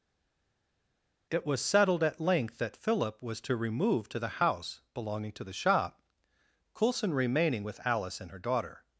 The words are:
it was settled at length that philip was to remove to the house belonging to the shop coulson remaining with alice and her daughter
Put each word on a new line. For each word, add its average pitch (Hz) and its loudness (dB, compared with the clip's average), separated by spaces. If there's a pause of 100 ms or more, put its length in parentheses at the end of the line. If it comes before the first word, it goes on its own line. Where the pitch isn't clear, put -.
(1300)
it 160 0
was 143 0
settled 185 4
at 156 0
length 156 0
that 113 -4
philip 160 0
was 113 -6
to 127 0
remove 113 0
to - -6
the 110 -4
house 113 0 (140)
belonging 107 -4
to - -10
the 95 -10
shop - 0 (720)
coulson 214 0
remaining 127 2
with 104 -8
alice 107 -2
and 90 -10
her 95 -12
daughter 117 -4 (140)